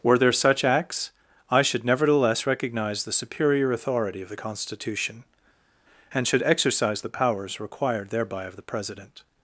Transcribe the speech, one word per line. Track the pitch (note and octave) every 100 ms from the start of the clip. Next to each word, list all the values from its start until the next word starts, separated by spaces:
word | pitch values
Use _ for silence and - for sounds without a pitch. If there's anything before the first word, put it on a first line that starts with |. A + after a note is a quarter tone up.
Were | A#2 B2
there | B2+
such | A#2 C3+ C3+
acts, | C3+ C3+ F3+ - - _ _ _ _
I | B2+
should | C3+ A#2+
nevertheless | A#2+ B2+ D3+ D3 A#2+ A#2 C#3
recognize | C3 B2+ A#2 G#2+ G#2
the | -
superior | - A#2 - D3+ C#3 C3+
authority | A#2 - B2 G#2 F#2+
of | F#2
the |
Constitution, | G#2 A2 G#2+ - G#2+ - G#2 - A2+ - _ _ _ _ _ _ _ _
and | C3+ B2
should | C3
exercise | D3 E3 C#3 - A2 G#2
the | -
powers | - B2+ G2+ G2 -
required | G#2+ - C3+ A2+ G2
thereby | A2+ G#2+ F#2+
of | F#2 F#2+
the |
President. | - A2+ G2+ G2 G2+ - _ _